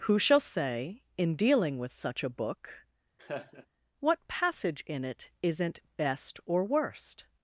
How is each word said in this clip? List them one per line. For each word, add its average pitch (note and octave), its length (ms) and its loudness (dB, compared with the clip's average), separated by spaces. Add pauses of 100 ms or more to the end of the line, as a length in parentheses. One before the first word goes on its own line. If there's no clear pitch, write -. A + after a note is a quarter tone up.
Who G#3 120 4
shall C#4+ 220 6
say, C#3+ 640 -2 (120)
in E3 200 2
dealing G3 420 4
with B2 140 -4
such - 320 -6
a C3 60 -2
book, - 580 -8 (1120)
what D4+ 300 0
passage G#3+ 580 -2
in C#3 180 -4
it - 280 -8 (100)
isn't E3+ 380 0 (160)
best C3+ 500 -2
or F3+ 180 2
worst? - 640 -2 (180)